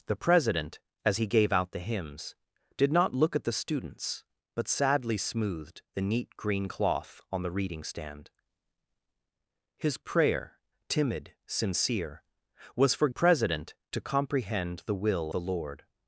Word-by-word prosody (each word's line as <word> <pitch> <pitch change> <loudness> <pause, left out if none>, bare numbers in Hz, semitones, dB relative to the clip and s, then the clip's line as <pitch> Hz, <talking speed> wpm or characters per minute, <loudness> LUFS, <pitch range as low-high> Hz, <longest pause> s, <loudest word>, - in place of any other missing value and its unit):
The - - +1
president, 115 - +3 0.3
as 105 - +4
he 110 -1 0
gave 105 -1 +4
out 90 -1 +2
the - - -6
hymns, 90 -7 -6 0.4
did 140 +1 +4
not 175 0 +4
look 155 +4 +3
at 150 - +1
the 115 - 0
students, 110 - -3 0.3
but - - -2
sadly 135 -5 +2
smoothed 95 -8 -3
the 95 - -3
neat 110 +5 -1
green 100 -2 -1
cloth - - -2
on 95 -1 -2
the 90 - -2
reading 90 -4 -3
stand. 75 -1 -9 1.5
His - - 0
prayer, - - +1 0.3
timid, 145 -6 -1
sincere, 95 - 0 0.5
was 135 +1 +6
for 150 - +3
president 125 - +3 0.2
to - - -3
comprehend 105 -11 -1
the 105 - 0
will 95 -6 0
the 90 - -2
Lord. 85 -6 -5
105 Hz, 140 wpm, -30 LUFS, 90-130 Hz, 1.5 s, was